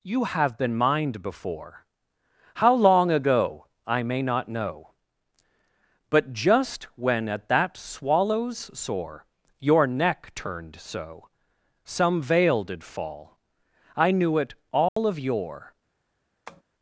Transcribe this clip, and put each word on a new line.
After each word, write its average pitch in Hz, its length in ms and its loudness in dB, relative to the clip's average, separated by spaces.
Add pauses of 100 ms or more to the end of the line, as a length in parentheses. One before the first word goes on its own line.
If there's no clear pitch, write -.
You 233 200 -2
have 147 340 0
been 120 180 0
mined 131 460 0
before, 85 640 -8 (680)
How 240 180 4
long 185 380 6
ago 123 560 2 (180)
I 120 160 0
may 127 220 -2
not 127 260 -2
know: 95 420 -6 (1160)
But 143 240 2
just 190 520 0 (120)
when 120 320 0
at 104 220 -4
that 151 280 2
swallow's 214 1000 -2
soar 82 460 -8 (340)
Your 147 280 4
neck 135 480 -2
turned 82 420 -10
so, 82 500 -12 (560)
Some 175 380 0
veil 147 420 2
did 90 200 -10
fall, 76 560 -12 (580)
I 170 160 2
knew 170 240 2
it 143 180 -4 (160)
all 185 340 0
of 190 140 -2
yore. 98 560 -6 (1080)